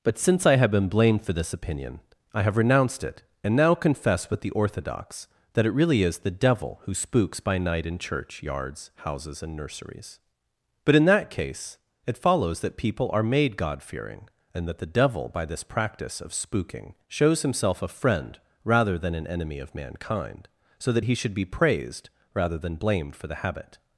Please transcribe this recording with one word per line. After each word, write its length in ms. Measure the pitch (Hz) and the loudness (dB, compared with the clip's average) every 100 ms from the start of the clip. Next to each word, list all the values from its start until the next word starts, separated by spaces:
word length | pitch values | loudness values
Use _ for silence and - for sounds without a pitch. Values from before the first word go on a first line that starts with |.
But 140 | - - | -2 0
since 300 | - 180 180 | 2 4 6
I 80 | |
have 160 | 135 123 | 6 6
been 180 | 104 95 | 4 4
blamed 320 | 107 113 107 | 4 6 4
for 100 | - | 0
this 200 | 85 85 | -4 -4
opinion, 460 | 90 - 73 64 62 _ _ _ | -6 -6 -6 -8 -12 _ _ _
I 80 | 110 | 0
have 160 | 101 104 | 2 4
renounced 460 | 113 135 127 - | 6 6 4 -2
it, 180 | - - _ _ | -8 -10 _ _
and 120 | 104 | 0
now 200 | 120 160 | 4 4
confess 560 | 170 165 139 117 90 - | 4 2 2 2 0 -2
with 100 | 104 | -4
the 80 | 101 | -4
orthodox 760 | - 104 - 71 50 - - - _ _ | 0 0 -2 -6 -8 -10 -16 -18 _ _
that 140 | - 110 | 2 2
it 100 | 120 | 2
really 240 | 170 123 | 4 4
is 180 | 90 - | 4 2
the 120 | 98 | -6
Devil 480 | 92 127 117 64 - | 2 2 2 -2 -10
who 100 | - | -8
spooks 440 | 95 - 127 92 - | -6 0 2 2 -2
by 200 | - 92 | -2 0
night 260 | 87 85 | 0 -2
in 140 | 82 87 | -4 -6
church 420 | - 71 - - | -6 -6 -8 -10
yards, 480 | 73 69 67 71 - | -6 -6 -6 -10 -20
houses, 480 | _ 78 71 76 69 | _ -8 -8 -10 -12
and 120 | 80 | -10
nurseries. 640 | 76 73 - - - - - _ _ _ _ _ _ | -10 -10 -12 -14 -16 -18 -20 _ _ _ _ _ _
'But 100 | - | 4
in 100 | 147 | 6
that 240 | 160 202 - | 8 4 2
case 480 | - 71 - - - _ _ - | -6 -6 -6 -14 -18 _ _ -8
it 100 | - | -2
follows 440 | 180 180 87 85 | 2 2 0 -2
that 160 | 92 - | -6 -2
people 340 | 113 104 123 | -4 -2 -2
are 80 | 104 | 0
made 360 | 110 139 143 98 | 2 2 0 0
God 260 | 80 71 | -4 -4
fearing, 440 | - 67 53 53 - _ _ | -10 -12 -10 -14 -18 _ _
and 120 | 90 85 | -6 -6
that 120 | 85 | -6
the 80 | 80 | -2
Devil 420 | 110 139 98 60 | 2 2 2 -6
by 160 | 85 | -6
this 180 | 80 82 | -6 -8
practice 560 | - - 110 - - - | -6 -4 -4 -6 -10 -10
of 140 | 80 | -10
spooking 640 | - - 104 85 - 50 - _ | -10 -4 -4 -4 -10 -14 -20 _
shows 360 | - 147 160 | 2 2 4
himself 400 | 143 120 101 90 | 0 0 0 0
a 40 | 90 | -6
friend 520 | - 127 90 58 - _ _ | -2 0 0 -2 -16 _ _
rather 340 | 110 117 104 85 | 2 2 4 0
than 160 | 87 | -2
an 140 | 82 80 | -4 -4
enemy 320 | 87 78 71 | -4 -4 -6
of 160 | 65 | -10
mankind, 720 | 73 65 - - 107 60 - - _ _ _ | -10 -12 -12 -6 -4 -4 -12 -20 _ _ _
so 120 | - | 0
that 140 | 117 | 0
he 120 | 110 | 2
should 200 | 123 117 | -2 -2
be 100 | 98 | -4
praised 640 | 95 - 165 90 60 - - _ _ | -4 0 0 0 -4 -14 -20 _ _
rather 220 | 101 87 82 | -4 -2 -4
than 200 | 85 80 | -6 -4
blamed 400 | 107 98 71 - | 0 0 -2 -10
for 100 | - | -12
the 160 | 73 | -6
habit. 360 | 95 80 - - _ | -6 -6 -14 -20 _